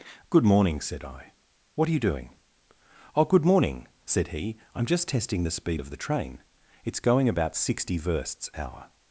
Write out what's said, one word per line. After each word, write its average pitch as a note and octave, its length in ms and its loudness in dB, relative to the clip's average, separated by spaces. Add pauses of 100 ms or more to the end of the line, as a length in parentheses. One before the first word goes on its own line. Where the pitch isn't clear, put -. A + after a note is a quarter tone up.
(280)
"Good D3 160 6
morning," G2 360 4
said C#2 220 -8
I. C2+ 300 -16 (420)
"What D#3+ 140 0
are - 20 0
you D#3 80 0
doing?" D2+ 360 -2 (800)
"Oh, D#3 100 4
good D#3 200 4
morning," G#2 420 2 (180)
said - 240 0
he. F#2+ 280 -6 (160)
"I'm A#2 120 -2
just E3+ 220 -2
testing F2+ 360 -2
the E2 100 0
speed E2 300 -4
of C#2 120 -10
the C#2+ 60 -10
train; E2 460 -6 (420)
it's - 140 -6
going B2+ 300 4
about E2 280 0
sixty - 400 -2
versts D#2+ 580 -4
hour." C2 360 -10 (200)